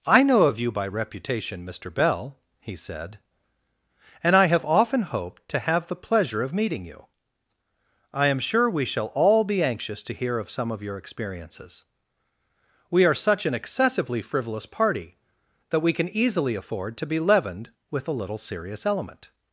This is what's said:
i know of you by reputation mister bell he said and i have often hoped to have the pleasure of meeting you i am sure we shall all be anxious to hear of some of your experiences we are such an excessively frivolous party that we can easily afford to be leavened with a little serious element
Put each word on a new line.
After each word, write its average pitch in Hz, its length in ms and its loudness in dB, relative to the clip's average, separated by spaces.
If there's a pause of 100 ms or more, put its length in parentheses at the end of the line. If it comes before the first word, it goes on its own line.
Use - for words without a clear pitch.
i 214 180 6
know 247 220 6
of 120 120 2
you 117 140 0
by 98 160 -2
reputation 104 760 -6
mister 90 280 -10
bell 131 440 0 (240)
he 98 160 -10
said 85 440 -10 (1040)
and 175 120 4
i 190 120 8
have 165 180 2
often 214 380 2
hoped 92 460 -6
to 139 100 -2
have 165 300 -2
the - 120 -6
pleasure 156 400 0
of 135 140 -4
meeting 185 300 -2
you 76 200 -16 (1040)
i 139 140 0
am 139 140 2
sure 233 280 2
we 160 180 0
shall 110 280 -2
all 208 300 6
be 196 180 0
anxious 113 420 -2
to - 120 -6
hear 123 240 -2
of 104 100 -6
some 117 220 -4
of 104 100 -6
your 101 160 -6
experiences - 840 -10 (1080)
we 180 140 6
are 156 100 6
such 208 300 0
an 156 100 0
excessively 131 680 0
frivolous 113 440 -4
party 123 500 -2 (540)
that 160 120 0
we 165 100 2
can 175 160 -2
easily 180 460 0
afford 101 420 -6
to 156 100 -6
be 156 120 -2
leavened 139 520 0 (200)
with 139 160 -4
a 160 60 -4
little 107 260 -4
serious 92 480 -8
element 180 440 -4 (220)